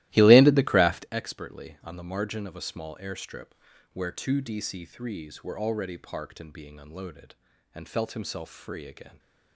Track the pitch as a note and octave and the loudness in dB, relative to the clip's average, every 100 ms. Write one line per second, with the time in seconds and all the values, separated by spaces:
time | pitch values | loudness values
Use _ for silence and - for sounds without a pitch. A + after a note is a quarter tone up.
0 | _ - G#2+ B2 C#3 C#3+ C3+ G2 F2 - | _ 6 10 12 10 6 2 4 4 2
1 | - A2+ - - E2+ C#2+ C#2+ D#2 - F2 | -10 -10 -10 -12 -14 -14 -16 -16 -14 -12
2 | F2 F#2+ G#2 A2 G2 E2 - F2+ D#2 - | -8 -6 -4 -6 -10 -10 -12 -10 -12 -12
3 | G2 G2 - B1+ - _ _ _ _ F#2 | -12 -12 -12 -14 -16 _ _ _ _ -8
4 | F2+ - - C#3 C3+ G#2+ - F2+ E2+ - | -8 -6 -4 -4 -4 -8 -8 -10 -14 -12
5 | A#2+ F#2+ D2+ - F#2 F2+ A2 A2 F#2 F2 | -10 -8 -10 -12 -10 -4 -4 -4 -6 -10
6 | - D#2+ D2+ - E2 D2 D2 D2 D2 E2+ | -10 -10 -10 -14 -16 -14 -16 -16 -14 -12
7 | F#2 D2+ - _ _ _ _ E2 F2 A2+ | -12 -14 -20 _ _ _ _ -16 -6 -6
8 | A2+ A2+ G2+ F#2 D#2+ - - F2+ C#2 C2+ | -4 -6 -8 -10 -12 -16 -12 -12 -12 -16
9 | - - _ _ _ | -20 -20 _ _ _